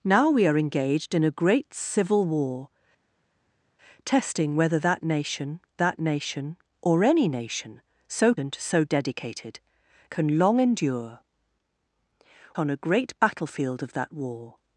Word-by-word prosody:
Now 200 +11 +5
we 225 - +5
are 150 -1 +3
engaged 150 +1 -1
in 165 -3 +3
a 155 -2 +1
great 215 - +2
civil 210 -7 +1
war, 140 -4 -3 1.4
testing 165 - 0
whether 165 +1 +3
that 175 0 +1
nation 150 -1 -3 0.2
that 175 -1 +1
nation, 150 -1 -3 0.3
or 170 +1 +3
any 295 - +5
nation 115 -5 -6 0.3
so 230 +2 +3
and 140 +1 -5
so 165 -4 +1
dedicated, 130 -6 -5 0.5
can 155 -2 0
long 200 +8 +5
endure. 135 - 0 1.4
On 155 -3 -1
a 140 - -2
great 210 +11 0
battlefield 145 - -1
of 125 - -9
that 130 +5 -5
war. 120 -5 -10
155 Hz, 130 wpm, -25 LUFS, 140-190 Hz, 1.4 s, Now